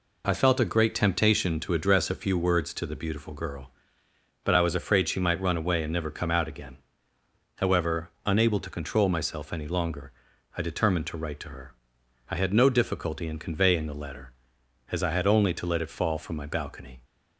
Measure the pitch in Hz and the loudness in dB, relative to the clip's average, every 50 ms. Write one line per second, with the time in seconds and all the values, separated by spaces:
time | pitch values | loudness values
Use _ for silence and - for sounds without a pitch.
0 | _ _ _ _ - - 92 - - 131 127 131 120 87 - 113 110 110 - - | _ _ _ _ -2 -2 0 4 4 4 4 4 0 2 4 2 2 2 2 2
1 | 107 101 87 - 110 107 107 - - 90 82 80 - - 87 80 82 98 98 92 | 2 2 4 4 4 4 4 2 2 0 0 -2 0 0 -2 0 4 4 4 4
2 | - - 90 - - 95 95 87 82 90 87 87 78 - - - - - 76 73 | 4 0 -4 -4 -2 0 0 2 2 2 2 2 0 -2 -6 -6 -6 -6 -6 -6
3 | 82 80 78 73 - 78 - 76 82 76 71 69 69 - _ _ _ _ _ _ | -6 -6 -6 -8 -10 -12 -8 -6 -6 -6 -6 -10 -14 -16 _ _ _ _ _ _
4 | _ _ _ _ _ _ _ _ _ 98 92 90 87 87 82 87 - - 107 98 | _ _ _ _ _ _ _ _ _ 2 4 4 4 4 2 -2 0 2 2 2
5 | 92 - - 95 92 87 85 87 95 92 87 82 80 90 87 82 80 78 80 87 | 2 2 0 0 2 2 2 2 0 0 0 0 0 0 0 0 0 0 -2 -2
6 | 78 78 76 - 90 82 82 85 80 73 71 - 71 65 67 - _ _ _ _ | -2 -4 -4 -4 -2 0 2 0 0 -2 -6 -10 -12 -14 -16 -18 _ _ _ _
7 | _ _ _ _ _ _ _ _ _ _ _ - 98 92 92 90 82 82 82 82 | _ _ _ _ _ _ _ _ _ _ _ -2 0 2 2 2 2 0 -2 -2
8 | 82 - _ _ _ 104 98 107 113 113 104 98 - - - - 82 - - 110 | -4 -10 _ _ _ 0 2 2 2 2 2 0 -4 -6 -8 -8 -8 -2 2 2
9 | 101 92 87 80 78 - - 78 73 - 87 80 76 73 87 90 85 82 73 69 | 2 2 2 0 -2 -4 -6 -8 -6 -6 -6 -6 -4 -2 0 0 0 -2 -4 -6
10 | 67 71 _ _ _ _ _ _ _ _ - - 82 85 80 - - 104 92 85 | -12 -14 _ _ _ _ _ _ _ _ -8 -6 -6 -6 -2 0 2 2 2 0
11 | 78 - - 80 80 78 76 - - 73 69 67 69 69 - _ _ _ _ _ | -2 -4 -6 -6 -6 -6 -6 -8 -10 -12 -12 -12 -14 -16 -20 _ _ _ _ _
12 | _ _ _ _ _ - 90 82 95 90 98 113 127 139 117 120 110 - 104 - | _ _ _ _ _ -6 -2 -2 0 2 4 4 4 6 4 2 0 0 -4 -4
13 | - 82 78 - 87 80 80 78 - - 82 78 95 95 90 82 78 78 73 73 | -4 -6 -4 -4 -4 -6 -6 -6 -6 -6 0 2 4 4 4 2 0 -4 -6 -6
14 | 73 69 69 67 65 - - _ _ _ _ _ _ _ _ _ _ - - 85 | -8 -10 -10 -12 -16 -18 -20 _ _ _ _ _ _ _ _ _ _ -6 -4 -2
15 | 90 80 80 90 90 98 107 110 104 92 85 - - 87 85 82 80 - - - | -2 0 0 2 4 4 4 6 4 2 0 -2 -2 -2 0 -2 -2 -4 -2 -2
16 | 90 82 80 80 - - 82 76 73 76 - 78 76 69 - - 62 60 64 62 | 0 0 0 -4 -4 -6 -6 -6 -6 -4 -4 -4 -4 -4 -10 -12 -14 -14 -16 -18
17 | _ _ _ _ _ _ _ | _ _ _ _ _ _ _